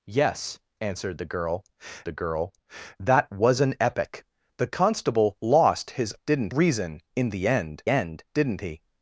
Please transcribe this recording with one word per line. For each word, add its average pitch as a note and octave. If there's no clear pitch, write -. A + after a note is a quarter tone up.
"Yes," A#2+
answered F#2+
the D#2+
girl F2
the D#2
girl. E2
"That B2+
was A#2
an C3+
epic. -
The A#2+
constable A2+
lost A#2
his A2
didn't B2+
reason A2+
in B2+
the F#2+
end F2
end, F2+
didn't C3+
he?" D#2